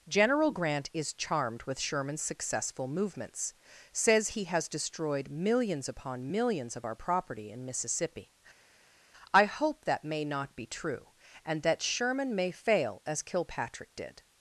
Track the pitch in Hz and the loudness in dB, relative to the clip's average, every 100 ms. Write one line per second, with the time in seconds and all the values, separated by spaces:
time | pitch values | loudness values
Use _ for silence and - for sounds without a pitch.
0 | - 185 214 285 311 - 165 147 139 160 | 2 4 6 6 4 2 0 0 -2 -4
1 | 147 - - 160 123 117 - 135 - 147 | -4 -6 -2 0 0 -2 -6 -4 -2 -2
2 | 139 151 - 160 - 113 - - 131 156 | -2 -4 -6 -4 -2 -2 -2 -4 -4 -2
3 | 202 139 107 - - - - - - - | -2 -4 -10 -6 -6 -8 -20 -20 -8 2
4 | - 220 214 220 175 170 - 151 - - | 6 6 4 -4 0 0 0 -4 -6 -4
5 | 156 143 139 147 196 247 226 151 135 - | -2 -2 -2 -2 2 2 2 -2 -4 -8
6 | 135 127 131 196 247 180 120 123 110 110 | -8 -6 -2 0 0 0 -4 -6 -8 -6
7 | - 180 - 113 107 113 127 127 117 - | 0 -2 -2 -10 -10 -10 -6 -6 -4 -2
8 | - - - _ - - _ _ _ - | -2 -4 -16 _ -20 -20 _ _ _ -20
9 | _ - - 190 202 - 311 294 - 139 | _ -20 6 8 8 4 0 0 -2 -2
10 | 151 156 151 143 139 - 113 - 165 123 | 0 -2 -2 -2 -4 -10 -12 -6 -4 -6
11 | - _ - - - 156 160 - - - | -8 _ -20 -14 -4 0 2 2 0 0
12 | 240 269 269 202 185 - - 202 120 95 | 0 0 0 0 -2 -2 4 4 4 -2
13 | - 151 - 180 165 - 120 - - - | -6 -6 -2 -2 -2 -4 -6 -8 -14 -10
14 | 76 - _ _ | -12 -12 _ _